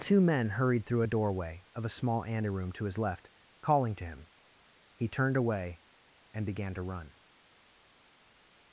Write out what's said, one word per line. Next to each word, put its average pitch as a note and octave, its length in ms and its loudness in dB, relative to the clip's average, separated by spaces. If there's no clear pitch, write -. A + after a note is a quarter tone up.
Two G3+ 180 6
men D3+ 300 4
hurried A#2+ 380 2
through A#2 160 2
a A2+ 40 4
doorway F#2+ 600 -2
of A2+ 100 -6
a A2+ 40 -2
small A#2 360 -2
anteroom G2 460 -2
to G#2+ 140 -6
his G2 140 -4
left, G2+ 300 -4
calling C3 360 2
to F2+ 80 -10
him. D2+ 240 -12
He A2+ 140 -2
turned C3+ 280 0
away G2+ 460 -2
and G#2+ 140 -4
began F#2+ 280 -4
to F#2 80 -4
run. F2+ 320 -8